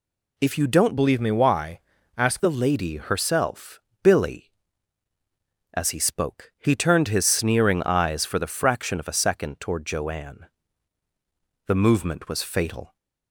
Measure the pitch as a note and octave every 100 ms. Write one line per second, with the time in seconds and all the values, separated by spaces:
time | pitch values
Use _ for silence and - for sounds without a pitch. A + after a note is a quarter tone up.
0 | _ _ _ _ C#3 - C#3+ D#3+ A3+ C3+
1 | C#3 C3 A#2 G#2+ C3 F2+ D#2 E2+ _ _
2 | _ - B2 - F#3+ C3+ B2+ C#3 F2 D2+
3 | - G2 - E3 G2 - - - _ _
4 | F#3+ F3 D#2+ B1+ _ _ _ _ _ _
5 | _ _ _ _ _ _ _ - F2 D#2
6 | - - D2+ - - _ - C#3 E3 E3+
7 | B2+ G#2 - - A2+ A2+ G#2+ F2+ - F2+
8 | E2 D#2 - F2+ D#2+ - C#3 A#2+ - F2+
9 | D#2 - G2+ F2 D#2 C#2+ - E2+ D#2 D#2+
10 | D2+ D#2+ D2 C2 - _ _ _ _ _
11 | _ _ _ _ _ _ - F#2+ G#2+ A2+
12 | E2+ D2 - E2 - G2 E2+ B1+ C#2+ _
13 | _ _ _